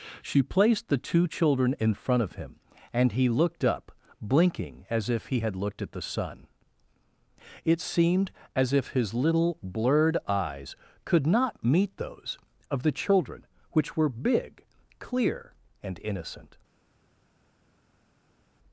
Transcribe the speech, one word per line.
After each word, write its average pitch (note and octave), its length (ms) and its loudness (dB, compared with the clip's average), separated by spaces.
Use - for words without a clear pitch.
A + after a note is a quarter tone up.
She - 180 2
placed G#3 480 2
the C#3+ 80 2
two E3+ 300 2
children C3+ 520 2
in A2 140 4
front B2 300 0
of F#2 100 -4
him, C#2 260 -12
and B2 200 2
he B2 180 2
looked C#3 340 0
up, G#2+ 280 -2
blinking G#2+ 680 0
as A#2 220 -2
if A#2 160 -2
he B2 140 0
had G#2+ 180 -4
looked G2+ 240 -4
at G2 100 -6
the F2+ 100 -6
sun. - 460 -6
It E3+ 160 2
seemed F3+ 500 2
as C3 160 0
if C#3 200 0
his A2 220 0
little, E3 480 0
blurred C3 540 0
eyes D#2 500 -4
could D3+ 220 2
not A#3 380 0
meet E3+ 340 2
those - 400 -10
of C3 120 -4
the D3 100 2
children, E3 540 -2
which - 240 0
were D#3 140 2
big, D#3 540 -2
clear F3+ 540 -2
and F#2+ 180 -6
innocent. - 580 -8